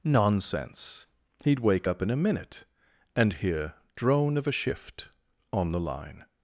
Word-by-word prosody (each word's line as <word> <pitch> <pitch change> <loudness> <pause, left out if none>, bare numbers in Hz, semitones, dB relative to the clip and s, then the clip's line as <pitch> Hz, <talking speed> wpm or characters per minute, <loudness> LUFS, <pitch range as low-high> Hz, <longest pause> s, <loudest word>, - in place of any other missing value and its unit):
Nonsense! 105 - +1 0.4
He'd 145 -2 +4
wake 100 -6 +3
up 90 -1 -1
in 95 - 0
a 120 - +1
minute 190 +7 -1 0.5
and 110 -4 +5
hear 80 -4 -2 0.2
drone 145 +3 +3
of 145 0 -1
a - - +3
shift - - -4 0.4
on 90 -3 0
the 85 +1 -1
line. 85 - -7
105 Hz, 150 wpm, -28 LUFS, 90-145 Hz, 0.5 s, and